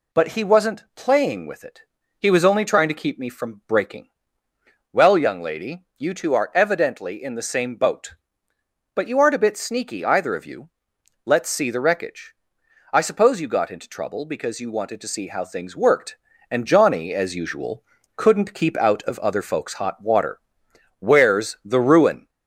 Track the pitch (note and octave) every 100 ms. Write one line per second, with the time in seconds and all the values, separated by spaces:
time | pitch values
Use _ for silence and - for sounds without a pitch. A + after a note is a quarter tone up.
0 | _ - E3 A3 G3 G#3+ G#3+ G3 _ -
1 | - C#4+ A#3+ G2+ D2+ - - _ _ _
2 | _ _ G3+ F3+ F3+ G3+ G#3 F3+ D#3 D#3
3 | D3+ C3+ B2 - A#2 G#2 _ A2 F#2+ -
4 | - _ _ _ _ _ _ _ _ A2
5 | E3 F#3+ B2+ F#2 E2 D#2 G2+ F3 _ _
6 | D#3 F#3+ E3 A#2+ G#2+ F3 G#3 F#3 D3 A2+
7 | F#2 G#2 C3+ A#2 A2+ C3 B2 A2+ B2 D2
8 | - _ _ _ _ _ _ _ _ -
9 | F#3+ B3+ D4 C4+ G#3 - - A#3+ B3 G2
10 | F2+ E3+ D3+ E2+ C#2+ C#2 D3+ _ _ _
11 | _ _ - D#3 - - C3+ A#2+ C#3+ E3+
12 | - - - _ _ _ _ _ _ D3
13 | E3 - A#3 A3 C#3 G#2 E2+ F2+ - -
14 | C#2+ G2+ D#3 D3 B2 A2+ A#2+ A2 G2 G#2+
15 | A2 - F#2 G2 F2+ F#2 F2+ A2 A#3 -
16 | - - _ _ _ B2 A#2 F3 G#3+ G2
17 | E2+ F2+ F#2+ F2 E2 C#2+ B1+ - _ _
18 | _ - A3 G#3 G3+ - D#3+ - A2 G#2
19 | - A#2+ G#2 G2 - E2+ - - F#2+ -
20 | G#2 G#2+ - - _ _ _ _ _ _
21 | G2 D3 B2 G2+ A2 - G2+ B2+ B2 E3
22 | B2 C#2+ _ _